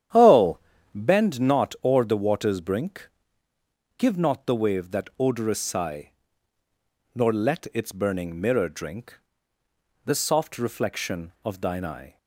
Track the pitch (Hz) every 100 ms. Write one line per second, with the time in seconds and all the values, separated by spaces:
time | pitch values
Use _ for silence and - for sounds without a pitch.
0 | _ 226 240 139 90 - _ _ _ 104
1 | 113 196 220 127 131 139 107 - 127 131
2 | 110 107 101 104 110 95 85 98 180 -
3 | - _ _ _ _ _ _ _ _ _
4 | 254 175 165 127 - 120 107 95 90 98
5 | - - 131 120 110 101 - 95 82 76
6 | - _ _ _ _ _ _ _ _ _
7 | _ 120 117 107 117 160 - 117 107 95
8 | 101 92 87 85 107 127 85 76 78 101
9 | - - _ _ _ _ _ _ _ _
10 | - 143 - 156 - - 120 - 107 -
11 | - 90 85 _ 110 92 95 90 87 65
12 | 69 _